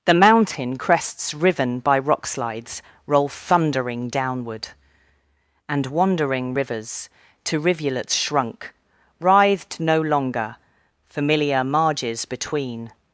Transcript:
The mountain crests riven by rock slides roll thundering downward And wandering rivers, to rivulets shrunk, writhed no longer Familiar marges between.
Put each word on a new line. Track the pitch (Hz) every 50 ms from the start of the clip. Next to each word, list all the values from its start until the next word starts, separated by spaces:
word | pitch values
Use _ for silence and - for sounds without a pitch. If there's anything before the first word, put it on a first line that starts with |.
| _
The | - 170
mountain | 170 190 214 226 226 214 - - - 127 123 131
crests | 131 - - 175 156 - - - - - -
riven | 156 147 165 185 175 - 135 123 123 127
by | 123 143 139 135
rock | 131 147 156 - -
slides | - - 143 120 117 110 113 117 - - - _ - _ _ _
roll | - 147 143 143 139
thundering | - - - - 180 175 160 151 131 131 123 123 120 120 123 120
downward | 117 139 131 131 127 127 120 117 110 110 - - - _ _ _ _ _ _ _ _ _ _ _ _ _ _ _ _ _ _ -
And | 147 143 135
wandering | 127 139 165 185 196 190 160 151 135 131 127 127 127 127
rivers, | 139 135 - 123 110 107 - - - - - _ _ _ _ _ _ _
to | - 170 151
rivulets | 151 175 180 156 151 139 131 123 - - -
shrunk, | - - - 147 139 127 113 - _ - - _ _ _ _ _ _ _ _ _ _
writhed | 165 185 190 202 202 202 202 180 - _ - -
no | 165 160 160 160
longer | 160 156 151 143 135 127 120 120 110 110 117 _ _ _ _ _ _ _ _ _ _ _
Familiar | - 151 143 147 156 151 147 143 139 131 131
marges | 135 143 156 160 156 151 - 131 117 113 113 -
between. | _ 127 123 - - - 147 139 123 117 117 117 117 - _ _ _